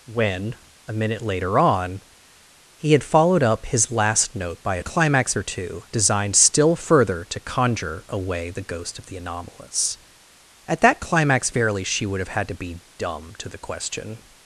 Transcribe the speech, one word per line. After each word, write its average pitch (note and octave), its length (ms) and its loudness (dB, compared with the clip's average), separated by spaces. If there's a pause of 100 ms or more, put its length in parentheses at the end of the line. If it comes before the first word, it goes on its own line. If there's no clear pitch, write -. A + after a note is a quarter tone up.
When, G#2+ 500 -2 (320)
a A2+ 60 -8
minute G#2+ 280 -2
later G2 380 0
on, F#2+ 440 2 (720)
he D#3 180 4
had C#3 100 6
followed E3 400 4
up A2 240 0
his - 240 0
last A2 440 0
note F2+ 280 -6
by G2 140 -2
a F2 60 -6
climax D3 540 2
or G2+ 60 -2
two F2 500 -8
designed G2+ 440 0
still D3+ 400 6
further G2 500 2
to - 140 -10
conjure A2 720 -2
away F#2 400 -4
the F#2 120 -8
ghost F2 360 -10
of - 80 -18
the F#2+ 120 -14
anomalous, - 840 -6 (680)
at E3 140 0
that B3 180 4
climax D3 520 2
verily G#2+ 320 0
she - 220 -4
would G2 140 -4
have F#2 100 -6
had G2+ 180 -4
to G2 80 -8
be F2 260 -10 (160)
dumb D#2+ 400 -8
to - 120 -12
the - 80 -14
question. - 600 -10 (260)